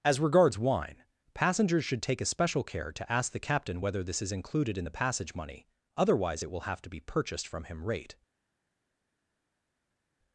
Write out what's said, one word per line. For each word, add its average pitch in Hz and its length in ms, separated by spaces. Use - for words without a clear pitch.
As 143 160
regards 156 380
wine, 113 460
passengers 170 500
should 120 160
take - 200
especial 165 420
care 76 280
to - 200
ask 123 220
the 104 60
captain 92 440
whether 98 240
this 90 180
is 92 80
included 104 480
in 87 80
the 82 60
passage 123 440
money, 73 320
otherwise 101 480
it 90 80
will 87 160
have 95 160
to 90 60
be 87 100
purchased - 480
from 82 180
him 80 200
rate. 101 320